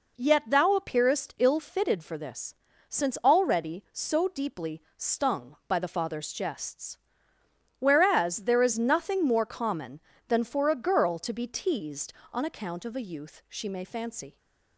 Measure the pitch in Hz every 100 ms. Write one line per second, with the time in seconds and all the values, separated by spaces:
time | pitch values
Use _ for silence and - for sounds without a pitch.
0 | _ - 254 302 240 277 349 392 - 247
1 | 247 285 - - 254 311 - 381 415 190
2 | - 156 143 117 - _ _ _ _ -
3 | 269 - 247 339 359 180 160 175 _ -
4 | - 311 370 - 277 - 160 156 _ _
5 | - - 269 165 123 147 _ 180 170 180
6 | 160 156 - - 185 139 - - - -
7 | _ _ _ _ _ _ _ _ 269 294
8 | 381 285 175 175 196 240 247 220 233 330
9 | - 381 294 226 214 - 226 170 120 143
10 | _ _ _ 233 233 285 285 302 330 381
11 | 175 170 - 226 240 - 381 254 151 143
12 | - - - 240 311 - 196 175 233 247
13 | 208 156 147 - _ - 208 190 185 233
14 | 233 - 139 _ _ _ _